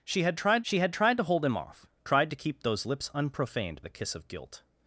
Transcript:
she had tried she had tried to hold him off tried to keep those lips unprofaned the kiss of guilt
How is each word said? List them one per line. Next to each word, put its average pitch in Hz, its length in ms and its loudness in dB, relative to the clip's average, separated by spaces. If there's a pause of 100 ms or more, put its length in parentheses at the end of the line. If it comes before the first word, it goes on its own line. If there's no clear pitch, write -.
she 185 200 0
had 170 140 2
tried 226 260 2
she 208 200 0
had 180 140 2
tried 240 240 2
to 233 60 0
hold 165 220 2
him 123 120 2
off - 300 -10 (180)
tried 151 240 4
to 156 60 -6
keep - 280 -6
those 110 220 0
lips 139 280 -4
unprofaned 123 680 -4
the - 80 -14
kiss - 260 -8
of 82 120 -12
guilt - 360 -14 (240)